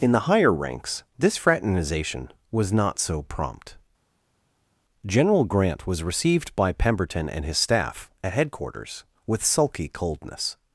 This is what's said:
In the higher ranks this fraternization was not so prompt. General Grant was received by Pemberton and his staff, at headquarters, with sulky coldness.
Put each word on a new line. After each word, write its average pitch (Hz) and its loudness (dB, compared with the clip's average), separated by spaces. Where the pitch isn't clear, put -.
In 123 4
the 113 4
higher 190 6
ranks 69 -4
this - 2
fraternization 80 0
was 107 0
not 104 2
so 78 -2
prompt. - -8
General 147 4
Grant 95 2
was 85 -2
received 160 0
by 95 2
Pemberton 90 0
and 76 -6
his 78 -4
staff, - -2
at 92 -4
headquarters, 98 -6
with 110 -2
sulky - 0
coldness. - -6